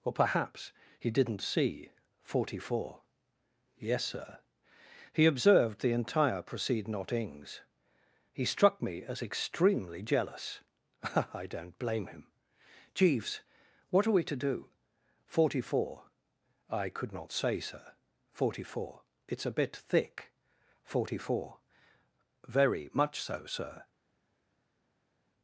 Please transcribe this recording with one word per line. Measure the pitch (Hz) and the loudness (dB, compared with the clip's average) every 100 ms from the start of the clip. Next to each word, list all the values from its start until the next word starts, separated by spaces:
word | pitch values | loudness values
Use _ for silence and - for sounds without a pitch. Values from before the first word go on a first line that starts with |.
Or | 127 | -2
perhaps | - 120 170 143 - - _ - _ | 2 4 4 0 -6 -16 _ -20 _
he | 120 | 0
didn't | 117 127 101 | 2 2 0
see?" | - 170 127 71 - _ _ _ | -2 0 0 -2 -14 _ _ _
Forty | - 131 113 98 - | -2 -2 -2 -6 -4
four | 120 80 - _ _ _ _ _ _ _ _ | -4 -4 -10 _ _ _ _ _ _ _ _
Yes, | 107 120 | -2 -2
sir, | - 87 - - _ _ _ - - - - | -2 -8 -12 -18 _ _ _ -20 -20 -20 -6
he | - | 4
observed | 160 135 202 185 113 104 | 4 6 6 6 6 0
the | 123 | 0
entire | 120 113 156 143 92 | 0 0 2 2 2
proceed | - 113 - 117 101 | -6 -8 -2 -2 -2
not | 104 92 | -4 -2
ings. | 117 110 71 76 - _ _ _ _ _ _ _ | -2 -4 -10 -16 -18 _ _ _ _ _ _ _
He | - | -4
struck | 123 - 202 196 | -4 4 4 4
me | 110 85 | -6 -6
as | - 120 | -8 -6
extremely | 107 - - - 185 160 90 85 | -6 -6 -6 2 4 4 -2 -8
jealous."" | 107 139 101 - - - _ _ _ _ | 0 2 2 -6 -12 -14 _ _ _ _
I | - - - 98 92 | 0 0 0 -6 -8
don't | 87 87 - | -8 -10 -6
blame | 120 113 95 | -2 -2 -4
him. | 82 - _ _ _ - - - | -12 -20 _ _ _ -20 -20 -14
Jeeves, | - 185 127 - - _ _ _ _ _ | 2 4 4 -4 -10 _ _ _ _ _
what | 180 208 | 2 4
are | |
we | 202 | 2
to | 165 135 | 2 -2
do?" | 139 110 67 _ _ _ _ _ _ | -2 -2 -6 _ _ _ _ _ _
Forty | - 156 135 - | 2 4 2 0
four | 135 73 71 - _ _ _ _ _ _ | 0 0 -6 -18 _ _ _ _ _ _
I | 110 98 | -4 -4
could | - 113 | -4 -6
not | 92 82 | -8 -6
say, | - 131 104 | -2 0 0
sir." | - - - _ _ _ _ | -4 -12 -18 _ _ _ _
Forty | - 127 - - | -2 -2 -2 -8
four | 120 82 - _ _ - | -6 -8 -10 _ _ -8
It's | 127 135 | -4 -2
a | |
bit | 117 139 - | 0 -2 -4
thick." | _ 170 - - - _ _ _ _ _ | _ 2 2 -12 -18 _ _ _ _ _
Forty | - 127 110 101 - | -4 -2 0 -4 -2
four | 117 71 - _ _ _ _ _ _ _ _ - | -4 -4 -14 _ _ _ _ _ _ _ _ -2
Very | 131 139 87 71 | 4 4 2 -2
much | 127 147 - | 0 0 -2
so, | - 76 73 | -6 -8 -6
sir." | - 71 - - _ _ _ _ _ _ _ _ _ _ _ _ _ _ _ | -6 -6 -10 -20 _ _ _ _ _ _ _ _ _ _ _ _ _ _ _